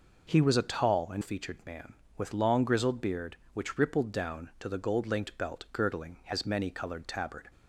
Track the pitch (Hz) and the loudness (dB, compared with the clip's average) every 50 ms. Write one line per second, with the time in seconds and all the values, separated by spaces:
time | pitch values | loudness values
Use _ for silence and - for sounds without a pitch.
0 | _ - _ - _ - - 160 147 139 123 120 117 - - - 131 117 104 87 | _ -20 _ -20 _ 4 6 6 6 8 4 4 2 0 0 2 4 4 4 4
1 | 82 98 95 101 101 - 104 90 - - 85 - - 85 82 80 - - - _ | 0 -2 -4 -6 -4 -4 -6 -8 -6 -10 -12 -12 -12 -14 -12 -12 -14 -16 -20 _
2 | - - - - 101 - - 107 107 113 117 123 123 120 123 110 117 127 123 117 | -20 -20 -8 -8 -6 -4 0 2 4 6 6 4 6 4 4 4 4 0 0 0
3 | 110 101 90 87 85 85 - _ - - - 107 98 - - - 143 147 - 156 | -2 -2 -2 -2 -6 -8 -12 _ -20 -8 -6 -6 -4 -4 2 2 0 2 4 0
4 | 127 110 101 104 87 82 80 80 85 - - - - 101 98 95 95 107 104 120 | 0 0 -2 -4 -4 -4 -6 -8 -10 -14 -14 -12 -8 -6 -6 -4 -2 0 0 0
5 | 107 110 110 107 101 - - - 95 82 - - - - - - 110 101 - 82 | 0 0 -2 -2 -2 -4 -6 -6 -6 -6 -6 -10 -14 -10 -2 0 0 0 0 -2
6 | 80 82 90 - - - 104 95 - 104 104 104 95 90 - - - 87 87 85 | -8 -10 -14 -18 -8 -6 -6 -4 -2 0 0 0 0 -2 -4 -6 -8 -8 -8 -8
7 | 82 - - 98 87 - - 73 - - _ _ _ | -10 -8 -6 -6 -6 -6 -8 -14 -16 -18 _ _ _